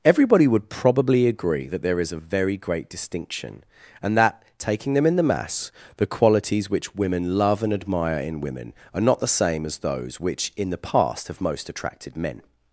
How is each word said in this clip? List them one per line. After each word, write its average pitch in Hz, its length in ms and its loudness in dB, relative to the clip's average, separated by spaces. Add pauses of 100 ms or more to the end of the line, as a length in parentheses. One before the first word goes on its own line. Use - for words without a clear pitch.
Everybody 196 440 6
would 110 220 2
probably 127 580 2
agree 80 400 -2
that 82 160 -6
there 87 160 0
is 82 120 -2
a 85 60 -8
very 95 420 -2
great 87 320 -6
distinction, - 760 -10 (360)
and 104 160 0
that, 113 280 2 (120)
taking 110 360 -2
them 143 120 4
in 170 120 4
the 175 80 2
mass, - 480 -2 (240)
the 104 100 0
qualities 104 640 2
which - 240 -4
women 90 420 -2
love 104 280 2
and 107 80 0
admire 85 480 -2
in 78 180 -6
women 64 340 -8 (220)
are 92 60 -2
not 123 180 4
the - 80 -2
same 80 380 0
as 76 140 -8
those 64 420 -6
which, 85 360 -4
in 95 140 -4
the 85 60 -4
past, - 500 -2
have - 140 -12
most 82 280 -4
attracted - 460 -10
men. 73 280 -6 (300)